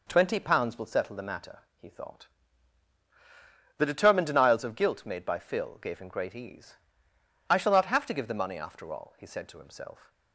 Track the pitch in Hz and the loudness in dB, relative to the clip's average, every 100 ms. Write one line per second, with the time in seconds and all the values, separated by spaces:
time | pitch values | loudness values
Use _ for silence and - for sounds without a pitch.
0 | - 170 185 202 - 156 120 110 110 131 | 4 2 4 0 2 2 2 -4 -2 -2
1 | - 101 98 90 - - _ _ - - | -2 -8 -8 -8 -10 -20 _ _ -20 -14
2 | - - - _ _ _ _ _ _ _ | -14 -14 -20 _ _ _ _ _ _ _
3 | _ _ - - - _ _ _ 147 147 | _ _ -20 -20 -20 _ _ _ -2 6
4 | 208 190 156 143 127 113 120 110 196 113 | 6 6 2 4 6 4 0 0 0 0
5 | - 90 - 87 - 120 67 - - 87 | -6 -6 -4 -6 -4 -6 -6 -8 -10 -10
6 | 92 101 92 120 113 80 - - _ _ | -8 -8 -8 -10 -16 -18 -20 -20 _ _
7 | _ _ _ _ _ 180 214 196 185 254 | _ _ _ _ _ 2 6 4 4 -2
8 | - 147 113 107 95 85 78 - 82 67 | -2 -6 -4 -4 -4 -4 -10 -12 -10 -10
9 | 50 _ - - 85 80 71 - - - | -12 _ -12 -10 -10 -18 -20 -16 -16 -16
10 | - _ _ | -20 _ _